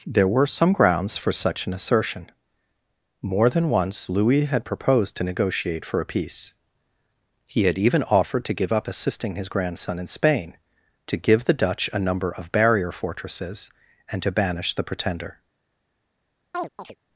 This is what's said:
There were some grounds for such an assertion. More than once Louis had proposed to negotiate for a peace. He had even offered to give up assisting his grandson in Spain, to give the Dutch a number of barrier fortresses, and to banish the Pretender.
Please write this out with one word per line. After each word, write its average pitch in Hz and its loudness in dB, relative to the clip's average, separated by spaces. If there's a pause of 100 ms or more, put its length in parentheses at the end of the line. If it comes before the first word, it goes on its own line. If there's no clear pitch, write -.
There 107 4
were 127 4
some 175 2
grounds 92 2
for - -2
such - 0
an 90 -4
assertion. 92 0 (880)
More 101 4
than 165 -2
once 95 -2
Louis 113 2
had 135 -4
proposed 113 0
to - -4
negotiate 90 -2
for 90 -2
a 78 -4
peace. - -2 (920)
He 107 0
had 87 2
even 120 2
offered 101 0
to - -4
give 92 -2
up 110 -2
assisting - -2
his 92 -6
grandson 90 -4
in 90 -8
Spain, 104 0 (480)
to - -4
give 110 4
the 165 4
Dutch 92 0
a 104 -2
number 92 -2
of 85 -10
barrier 107 4
fortresses, - -6 (420)
and 98 -4
to 98 2
banish 90 0
the - -2
Pretender. 87 -6 (1700)